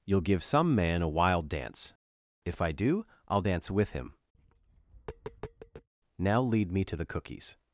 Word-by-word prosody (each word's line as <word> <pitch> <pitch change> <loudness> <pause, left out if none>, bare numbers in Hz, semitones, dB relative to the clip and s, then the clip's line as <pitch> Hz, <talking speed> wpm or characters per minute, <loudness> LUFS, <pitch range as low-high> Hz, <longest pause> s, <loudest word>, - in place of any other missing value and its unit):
"You'll 100 -4 +2
give 95 -5 +3
some 150 - +4
man 85 -6 +2
a 80 - 0
wild 85 +1 +3
dance." - - -5 0.5
"If 85 - -7
I 85 -3 +1
do 145 - +1 0.2
I'll 100 +1 +2
dance 90 -5 -1
with 100 +1 +1
him. 65 -6 -9 2.0
Now 100 +7 +3
lead 110 -7 +1
me 95 0 +1
to - - -7
the - - -5
cookies." - - -7
95 Hz, 155 wpm, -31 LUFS, 85-105 Hz, 2.0 s, some